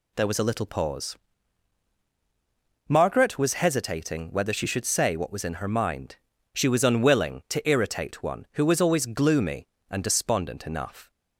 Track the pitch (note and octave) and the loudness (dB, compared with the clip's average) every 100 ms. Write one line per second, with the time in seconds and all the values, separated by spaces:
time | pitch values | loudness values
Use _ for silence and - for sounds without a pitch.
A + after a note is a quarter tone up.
0 | _ - G#2 G#2 A2 A2+ G#2 - D#2 C#2 | _ -2 0 0 0 -2 -4 -2 -2 -4
1 | - - _ _ _ _ _ _ _ _ | -10 -12 _ _ _ _ _ _ _ _
2 | _ _ _ _ _ _ _ _ _ D3+ | _ _ _ _ _ _ _ _ _ 4
3 | F#3 B3+ C4 - C3+ - F3 C3+ - E2 | 4 4 2 2 -2 2 0 0 -2 -6
4 | - D#2+ E2 F#2+ G2+ G#2 - B2 - - | -6 -8 -4 -2 -2 -2 -2 -4 -2 0
5 | C3 D#2+ - G#2 F2 E2 G2+ A2+ G2 C#2 | 0 0 -4 -4 -6 -4 -2 0 0 -4
6 | C2 - _ _ _ - C#3 A#2+ B2+ A#2 | -10 -20 _ _ _ 0 2 4 4 4
7 | B2+ B2+ D#2 C2 _ - D3+ C#3 G2+ - | 4 4 2 -6 _ -4 0 2 0 -4
8 | D2+ - D#2+ B1+ - - D3+ E3+ F3 D#3+ | -8 -6 -6 -6 -8 -2 2 4 2 2
9 | B2 A2+ D3 D3+ F2+ C2+ - _ _ G2 | -2 2 4 4 2 -4 -12 _ _ -6
10 | G2 - - A2 D#2+ B1 - D#2 B1+ - | -2 -2 0 0 -2 -10 -6 -6 -6 -12
11 | - _ _ | -20 _ _